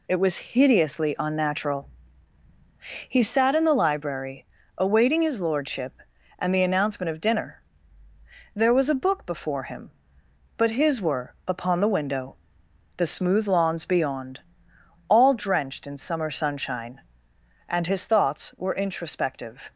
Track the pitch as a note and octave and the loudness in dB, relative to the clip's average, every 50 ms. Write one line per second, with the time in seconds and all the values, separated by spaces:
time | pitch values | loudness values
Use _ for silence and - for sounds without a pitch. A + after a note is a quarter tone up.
0 | _ - F#3 F3 F#3+ F#3 F3+ - - - - A#3+ C#4 C4+ B3 F#3+ D#3 D3 - - | _ -2 0 2 2 2 2 0 -6 -2 2 4 6 6 6 4 4 2 0 -2
1 | D#3 D3+ C#3+ - D3+ D3+ D#3 D#3 D#3 D3 D3 - - D3 C#3+ C#3 C#3 - - - | -2 -2 -2 -2 -4 -2 0 0 0 0 -2 -2 -2 -4 -4 -4 -6 -12 -20 -20
2 | - - _ _ _ _ _ _ _ - - _ - _ _ _ - - - - | -20 -20 _ _ _ _ _ _ _ -20 -20 _ -20 _ _ _ -20 -18 -16 -16
3 | - _ - B3+ A3+ - - C#4 C4 C4 C#4 D#4+ D#4+ D#4+ D4+ A#3+ F3 D#3 D3 D3+ | -18 _ 2 2 2 4 4 2 2 4 2 2 2 4 4 4 2 2 0 0
4 | D3 D3 C#3 C3+ C3+ C3+ C3+ C#3 _ _ _ _ _ _ _ - F#3+ G3 G3+ A3 | -2 -4 -4 -4 -6 -8 -10 -12 _ _ _ _ _ _ _ -2 0 2 4 4
5 | A#3+ B3+ D#4 E4 D#4+ D#4+ C4+ G3+ F3+ E3 D#3 D3 C#3 - - - B2+ C3 _ - | 4 4 2 2 0 0 0 -2 -2 0 0 -2 -2 -4 -6 -6 -6 -8 _ -16
6 | - _ _ _ _ _ - - - F3+ F#3 F#3 F#3 F3+ F#3 F#3 G3+ G#3+ G#3 - | -20 _ _ _ _ _ -8 -4 -2 0 2 2 2 2 2 2 0 0 -2 -4
7 | F#3 E3 D#3+ D#3+ - G#3+ A#3 F#3 B2 E2 - _ _ _ _ _ _ _ - - | -4 -6 -6 -2 0 0 0 0 -2 -6 -16 _ _ _ _ _ _ _ -20 -20
8 | - - - - - - - - - _ _ G#3 A3 A#3 A#3+ C4 C4+ C4 D4+ C4 | -20 -20 -20 -20 -20 -20 -20 -20 -20 _ _ 0 2 4 4 4 4 2 0 2
9 | - F#4 G4 F#4 - - E3+ - - D#3 C#3 C#3 - - B2 A#2+ A#2+ - _ _ | 2 0 0 0 -4 -8 -8 -6 -4 -4 -4 -4 -6 -8 -10 -12 -12 -16 _ _
10 | _ _ _ - _ _ _ _ _ _ _ - A3+ A3 A3+ A#3+ D#4 D#4 C#4 A3+ | _ _ _ -20 _ _ _ _ _ _ _ -2 0 0 2 2 2 2 2 0
11 | F#3+ D#3+ C#3 B2+ B2 - _ _ _ - F3+ - - F#3 F3 F3 G3 A3 G#3 D#3+ | 0 -2 -2 -2 -6 -10 _ _ _ -6 -6 -2 0 0 0 2 2 2 2 0
12 | D3 C#3 C#3 C3+ B2+ C3+ - _ _ _ _ _ _ _ _ _ _ _ _ - | 0 -2 -4 -4 -6 -8 -14 _ _ _ _ _ _ _ _ _ _ _ _ -2
13 | F3 D#3+ - - F#3 F3+ F#3+ G#3+ G#3+ G3+ F#3+ F3 E3 D#3+ E3 E3 - - F#3 F3 | 0 0 0 0 0 2 2 2 2 2 2 2 2 2 0 -2 -2 0 0 0
14 | D#3+ C#3+ C3+ C3 C3 C3 C3 - _ _ _ _ _ _ _ _ _ _ _ _ | 2 0 -2 -6 -8 -10 -14 -16 _ _ _ _ _ _ _ _ _ _ _ _
15 | _ - G3+ A3+ B3+ C4+ C4+ G#3+ - G3 F#3 D#3+ C#3 C3+ - - - C#3+ C#3+ C#3 | _ 2 4 6 6 6 4 2 -2 -2 -2 -2 -2 -4 -10 -12 -10 -10 -8 -6
16 | - - E3+ D#3+ D#3+ D#3 - - D#3 D3 C#3+ C#3 - - B2+ A#2+ A2+ A#2+ B2 - | -4 -4 -2 -2 -4 -4 -4 -2 -2 -2 -2 -4 -6 -6 -6 -8 -8 -12 -16 -18
17 | _ _ _ _ _ _ _ _ _ _ _ _ _ - - F3 E3 D#3+ G3 F#3 | _ _ _ _ _ _ _ _ _ _ _ _ _ -6 -4 -4 -2 -2 -2 -2
18 | - - A3+ G#3 D#3 C3+ D#3 - - - - _ F3 F#3+ - - G3+ G3 - - | 0 2 2 2 4 2 0 -2 -4 -6 -4 _ -6 -4 -2 -2 -4 -4 -4 -6
19 | E3+ D#3 - - D3 C3+ - - B2 A2+ A#2+ C#3 - - _ | -6 -8 -4 -4 -4 -4 -4 -8 -12 -12 -12 -14 -20 -20 _